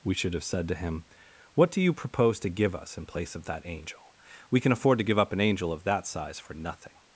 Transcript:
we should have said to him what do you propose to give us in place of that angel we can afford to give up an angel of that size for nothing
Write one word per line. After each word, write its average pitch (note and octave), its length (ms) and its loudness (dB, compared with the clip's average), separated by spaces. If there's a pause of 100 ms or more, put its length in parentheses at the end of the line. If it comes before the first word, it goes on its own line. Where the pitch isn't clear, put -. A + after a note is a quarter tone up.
we F#2+ 100 0
should F2+ 200 -2
have E2 100 -4
said F2+ 240 -2
to E2 80 -2
him D#2+ 300 -6 (480)
what F3 180 6
do F#3+ 100 0
you F3+ 120 4
propose A#2 480 2
to G2+ 80 -2
give F#2 260 0
us - 220 -12
in E2 80 -10
place - 300 -8
of D#2+ 100 -12
that D#2+ 200 -6
angel D#2 500 -12 (340)
we B2+ 100 4
can C3 120 4
afford B2+ 260 4
to A2 60 0
give G#2 160 4
up G2+ 140 2
an F#2+ 80 0
angel F#2 300 2
of D#2+ 120 -6
that G2 240 -2
size D2+ 320 -8
for - 140 -16
nothing D#2+ 400 -10 (220)